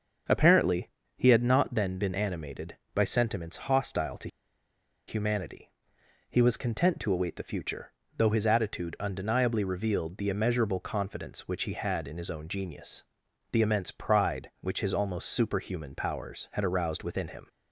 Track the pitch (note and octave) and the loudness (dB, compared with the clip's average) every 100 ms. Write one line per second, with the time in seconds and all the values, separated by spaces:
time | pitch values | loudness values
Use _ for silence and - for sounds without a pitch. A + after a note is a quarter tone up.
0 | _ _ - C3 E3 F#3 F2+ F2 - _ | _ _ -2 4 6 6 4 -2 -4 _
1 | _ _ B2+ A#2 A#2+ C3 - A#2 F#2+ F#2 | _ _ 6 6 6 2 2 -2 -2 -2
2 | G2 G2 G#2 F2 D2 C#2 E2+ - _ - | -2 0 -2 -2 -6 -8 -10 -12 _ 0
3 | G2+ - A#2+ F#2+ E2 - - C3+ - - | 2 2 0 -2 -6 -10 0 0 2 -4
4 | D2+ C2 - _ _ _ _ _ _ _ | -4 -6 -12 _ _ _ _ _ _ _
5 | - A2 G#2+ G#2 D2+ - - _ _ _ | -6 -2 0 -2 -4 -10 -18 _ _ _
6 | _ _ _ B2 A#2+ - A#2+ A2+ F3+ - | _ _ _ 4 4 4 -4 2 2 2
7 | - F2+ F2+ - - F#2 - - - _ | -2 0 0 -4 -6 -4 -4 -8 -12 _
8 | _ - A2+ A2 G#2+ A2+ A2 - E2+ D#2+ | _ 0 2 4 4 2 2 -2 -6 -4
9 | G2+ F#2+ G2+ B2 B2 A2+ F#2+ F2+ A2+ G2 | -4 -2 0 2 2 2 0 0 0 0
10 | E2 F#2 G2+ G2+ A2+ A#2+ G#2+ F#2 - G#2 | -2 -2 -2 2 0 2 0 0 -2 -2
11 | G2 E2+ D#2+ - - F#2 - F#2 G2+ F2+ | -2 -4 -8 -10 -6 -4 -4 -4 -2 -2
12 | C#2 E2+ E2+ D#2+ D#2+ G2 F#2+ C#2+ - - | -4 -6 -6 -6 -6 -6 -6 -8 -12 -12
13 | _ _ _ _ _ A2+ G#2+ G#2 F#2 - | _ _ _ _ _ 2 4 2 -2 -10
14 | - G#2+ F#2 C#2 - _ F#2 - G2 F#2 | 2 4 4 -2 -10 _ -4 -2 0 0
15 | G2+ F2 - - A2+ G2 - F2 D2 C#2+ | -2 -4 -4 0 0 0 -4 -8 -6 -6
16 | F2 C#2+ B1+ - - - G2 F2+ E2+ D#2+ | -4 -4 -8 -12 -8 -2 0 0 0 -2
17 | F2 F#2+ E2 A1 G1+ _ _ | -4 -4 -6 -10 -16 _ _